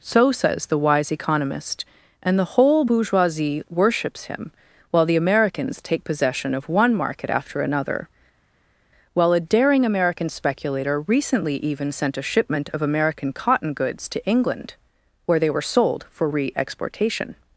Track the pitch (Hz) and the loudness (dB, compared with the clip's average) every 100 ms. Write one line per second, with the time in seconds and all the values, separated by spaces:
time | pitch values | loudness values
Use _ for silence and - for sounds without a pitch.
0 | - 233 262 254 - - - 151 147 147 | 2 4 4 2 -2 -2 -4 0 2 2
1 | 147 156 - 151 139 147 - - - _ | 0 -4 -2 0 -2 -6 -10 -12 -12 _
2 | _ _ 185 190 180 - 269 311 254 233 | _ _ 0 0 2 4 6 4 2 0
3 | 220 190 175 156 147 147 - 170 208 - | 2 2 2 0 -2 -4 -4 0 2 2
4 | - - - - 156 _ _ _ _ 170 | -6 -10 -12 -10 -10 _ _ _ _ 2
5 | 160 165 170 214 214 - - - - 165 | 4 2 4 2 2 0 -6 -8 -4 -4
6 | - 147 131 127 135 135 - 180 240 214 | -2 0 0 -2 -4 -4 -2 2 2 2
7 | 135 - - 135 - 143 143 143 135 - | -2 -6 -4 -4 -4 -4 -2 -2 -2 -6
8 | - _ _ _ _ _ _ _ _ _ | -8 _ _ _ _ _ _ _ _ _
9 | _ - 170 175 165 220 277 277 240 202 | _ 2 4 2 2 4 4 4 2 2
10 | 180 - 165 - 147 135 147 135 135 147 | 0 0 -6 -2 -4 -2 -4 -4 -2 -2
11 | 156 254 - 226 160 143 151 139 143 - | 0 0 2 -2 0 -2 -4 -4 -6 -2
12 | 143 143 135 - - 151 143 151 151 151 | -4 -4 -2 -2 0 -4 -4 -4 -2 0
13 | 156 - 139 - - 254 156 143 131 - | 0 -2 -8 -4 0 0 -2 -4 -4 -4
14 | - - - 240 226 - - - _ _ | -8 -6 0 0 0 -4 -10 -18 _ _
15 | _ _ - 165 156 147 - 247 196 - | _ _ -2 2 2 -2 0 2 2 0
16 | - - 156 147 139 - 135 - - - | -8 -4 -2 0 -2 -4 -6 -6 -10 -2
17 | 220 - - - _ | -4 -2 -8 -10 _